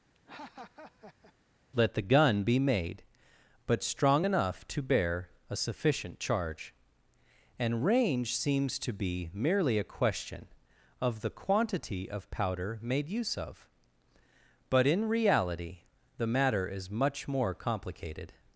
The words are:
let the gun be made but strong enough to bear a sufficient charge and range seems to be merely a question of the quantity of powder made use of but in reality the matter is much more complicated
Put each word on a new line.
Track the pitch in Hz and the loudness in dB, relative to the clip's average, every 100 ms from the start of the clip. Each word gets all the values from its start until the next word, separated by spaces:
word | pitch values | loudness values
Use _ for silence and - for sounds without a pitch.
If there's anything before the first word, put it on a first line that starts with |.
| _ _ - - 277 - - - 196 _ 208 _ - _ _ _ _ 120 | _ _ -20 -16 -16 -16 -18 -18 -20 _ -20 _ -20 _ _ _ _ 2
let | 113 | 2
the | - | 2
gun | 101 135 147 101 | 4 6 6 4
be | 101 123 | 2 2
made | 139 104 85 95 - _ _ _ _ _ - | 2 0 -2 -8 -16 _ _ _ _ _ -2
but | 117 | -2
strong | - - 139 143 | -2 0 4 4
enough | 196 190 95 - - | 4 2 2 -2 -6
to | - | -6
bear | 131 123 87 87 90 _ _ | 2 2 2 -2 -6 _ _
a | 101 | -6
sufficient | - - 156 135 92 90 | -4 0 0 0 -6 -8
charge | - 107 82 78 - _ _ _ _ _ _ _ _ - | -2 0 -2 -6 -14 _ _ _ _ _ _ _ _ -4
and | 117 117 | -2 2
range | 147 247 226 127 120 - | 2 4 2 0 -2 -2
seems | 147 139 139 - | 0 2 0 -2
to | - | -6
be | 101 95 90 85 | -2 -2 -2 -4
merely | 92 135 202 151 107 | -2 0 2 2 2
a | |
question | 98 - 120 - - - - - _ _ _ _ | -2 0 0 0 -8 -12 -14 -20 _ _ _ _
of | 127 113 | -2 -2
the | 107 | -6
quantity | - - 202 226 165 - 92 92 | -6 0 0 2 -4 -4 -6 -4
of | 101 - | -6 -6
powder | - 95 90 95 110 | -2 0 0 -4 -6
made | 117 135 147 | -2 -2 -2
use | 220 226 - | -4 -4 -6
of | 82 - - _ _ _ _ _ _ _ _ _ _ | -8 -10 -20 _ _ _ _ _ _ _ _ _ _
but | 131 127 | 4 4
in | 180 220 | 2 2
reality | 226 220 135 90 85 85 90 _ _ _ - | 2 4 4 2 -2 -6 -10 _ _ _ -4
the | 113 | 0
matter | 127 135 107 92 | 2 2 2 -2
is | 98 90 | -6 -6
much | 104 143 - - | -2 -2 -2 -4
more | 139 107 | -2 -2
complicated | 87 - 107 98 - 80 78 85 - _ | -2 -4 -4 -6 -8 -10 -10 -12 -16 _